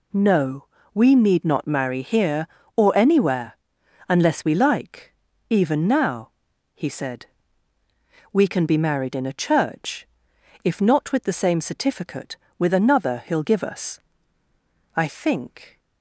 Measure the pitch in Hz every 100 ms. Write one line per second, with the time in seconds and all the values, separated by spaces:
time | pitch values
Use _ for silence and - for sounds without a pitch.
0 | _ 196 202 175 135 135 _ _ _ 202
1 | 247 269 208 180 165 139 - 147 131 131
2 | 127 226 180 147 165 _ _ - 202 185
3 | 254 330 165 127 117 _ _ _ _ _
4 | - 175 165 - 160 165 277 202 - -
5 | - _ _ _ _ 214 156 151 170 285
6 | 262 120 113 _ _ _ _ _ 139 -
7 | 135 120 - _ _ _ _ _ _ _
8 | _ _ _ 196 196 185 156 156 160 143
9 | 131 131 131 - - 302 139 - - -
10 | - _ _ _ _ _ 175 - 202 269
11 | - 262 - - 185 170 - - 277 -
12 | 180 - - - _ _ 175 185 226 285
13 | 139 120 - 160 151 214 - - - -
14 | _ _ _ _ _ _ _ _ _ -
15 | 156 - 320 185 - - - _ _ _